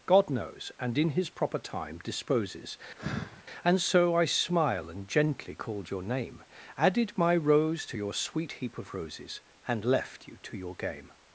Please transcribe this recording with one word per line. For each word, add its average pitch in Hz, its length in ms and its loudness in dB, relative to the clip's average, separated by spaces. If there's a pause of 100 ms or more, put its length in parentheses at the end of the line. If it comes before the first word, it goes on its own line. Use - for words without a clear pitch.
God 190 240 6
knows, 107 500 -4
and 120 180 0
in 160 120 4
His 160 200 0
proper - 300 -2
time 80 400 -8
disposes, - 760 -2 (880)
And 180 180 6
so 175 340 4
I 170 100 6
smile 123 640 2
and 98 180 -8
gently 151 480 2
called 104 340 -6
your 92 120 -2
name, 120 420 -4 (340)
Added 190 400 2
my 175 180 4
rose 156 520 4
to 110 100 -8
your 101 180 -2
sweet - 400 -4
heap - 240 -6
of 107 160 -10
roses, 85 480 -8 (260)
And 113 180 0
left - 420 0
you - 100 -16
to - 200 -12
your 92 180 -8
game. 76 380 -8 (220)